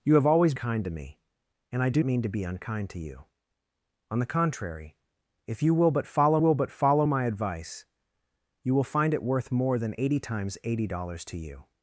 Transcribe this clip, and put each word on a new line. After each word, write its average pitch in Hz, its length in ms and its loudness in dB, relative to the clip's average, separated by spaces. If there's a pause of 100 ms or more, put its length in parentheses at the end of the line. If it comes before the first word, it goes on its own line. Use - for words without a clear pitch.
You 151 120 6
have 139 100 6
always 160 300 4
kind 113 280 -4
to 90 60 -4
me, 71 300 -10 (520)
and 127 120 -2
I 131 60 2
do 143 160 2
mean 123 180 0
to 107 60 -2
be 101 160 -2
unkind 98 460 -6
to 90 100 -8
you. 67 240 -10 (880)
On 117 80 0
the 123 60 0
contrary, 92 720 -4 (520)
if 113 120 -6
you 160 140 4
will 170 160 4
but 139 160 -2
follow 151 320 2
will 160 160 4
but 123 160 0
follow 147 340 2
my 135 220 2
advice, 98 580 -4 (800)
you 127 100 0
will 135 100 2
find 151 280 0
it 151 100 -2
worth 127 300 -2
more 127 260 0
than 110 200 -4
eighty 139 220 0
times 101 440 -6
eighty 113 220 -2
dollars 87 400 -6
to - 120 -10
you. 73 260 -10 (200)